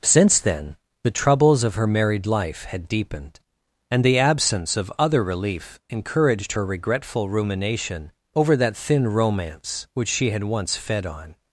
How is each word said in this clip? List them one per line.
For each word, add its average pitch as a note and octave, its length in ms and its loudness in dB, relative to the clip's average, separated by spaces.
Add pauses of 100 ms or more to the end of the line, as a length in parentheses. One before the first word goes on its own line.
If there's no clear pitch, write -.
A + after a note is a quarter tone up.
Since G3 360 6
then D2+ 380 -4 (260)
the A#2+ 80 2
troubles C#3 520 4
of A2+ 120 -2
her A2 120 0
married G#2+ 400 0
life G2+ 380 -2
had F2 220 -10
deepened, D#2+ 520 -6 (520)
and B2+ 120 2
the B2+ 160 4
absence C3 560 0
of G2 220 -4
other D3+ 260 2
relief F2+ 560 -4 (100)
encouraged A2+ 640 0
her G#2 140 -2
regretful G2+ 640 -4
rumination G2 840 -4 (220)
over D#3 220 4
that A#2+ 200 2
thin C#3 320 0
romance G#2 840 -2
which A#2+ 160 -4
she B2 220 0
had G#2 120 -4
once G#2 320 -2
fed G#2 300 -4
on. D#2+ 300 -12 (160)